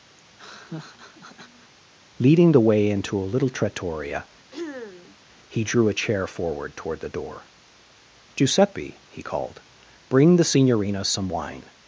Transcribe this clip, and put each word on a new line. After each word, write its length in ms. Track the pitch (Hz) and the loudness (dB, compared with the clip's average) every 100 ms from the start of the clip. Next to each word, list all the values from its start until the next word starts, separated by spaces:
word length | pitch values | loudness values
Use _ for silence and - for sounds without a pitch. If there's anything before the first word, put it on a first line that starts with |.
| _ _ _ _ - - - 160 - - - - - - - - _ _ _ _ _ - | _ _ _ _ -20 -20 -14 -14 -14 -20 -20 -20 -20 -20 -20 -20 _ _ _ _ _ 0
Leading 320 | 123 165 170 | 4 6 6
the 80 | 143 | 6
way 300 | 110 107 104 | 6 4 2
into 280 | 101 - 104 | -2 -4 -6
a 140 | 95 | -4
little 180 | 127 135 | -2 -2
trattoria, 760 | - 104 - 92 78 73 69 - _ _ 285 330 262 220 175 175 - _ _ _ | -2 -6 -4 -8 -8 -8 -10 -12 _ _ -14 -12 -12 -16 -18 -20 -20 _ _ _
he 160 | 120 | -6
drew 240 | 107 120 110 | -2 2 2
a 60 | |
chair 320 | 95 - 101 | 0 -4 -4
forward 500 | 90 - 85 73 73 | -6 -6 -6 -6 -10
toward 240 | - 82 76 | -10 -10 -8
the 100 | 76 | -8
door. 380 | 76 67 - - _ _ _ _ _ _ _ _ | -10 -10 -14 -20 _ _ _ _ _ _ _ _
'Giuseppe,' 640 | - 135 - 202 - 69 - _ | -2 0 2 0 0 -12 -16 _
he 140 | - | -16
called, 400 | - 76 64 - _ _ _ _ _ | -8 -8 -8 -14 _ _ _ _ _
'bring 300 | 127 156 175 | 4 6 6
the 80 | 160 | 4
signorina 580 | 139 131 117 101 98 | 4 4 2 0 -4
some 240 | 98 - | -4 -4
wine. 400 | 95 85 71 65 - _ | -4 -6 -8 -14 -20 _